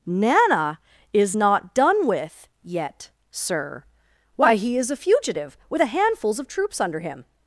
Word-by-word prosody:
"Nana 190 - +3 0.3
is 205 -1 +3
not 200 -3 +2
done 360 +11 +3
with, - - -4 0.2
yet, - - -8 0.2
sir." - - -5 0.5
"Why, 230 - +6
he 240 +4 -2
is 255 +2 -1
a 285 - -4
fugitive, 425 - 0
with 325 - -2
a 330 - +5
handfuls 330 - 0
of 275 - -9
troops 405 +1 -4
under 160 -4 -2
him." 140 -7 -11
235 Hz, 155 wpm, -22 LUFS, -, 0.5 s, Why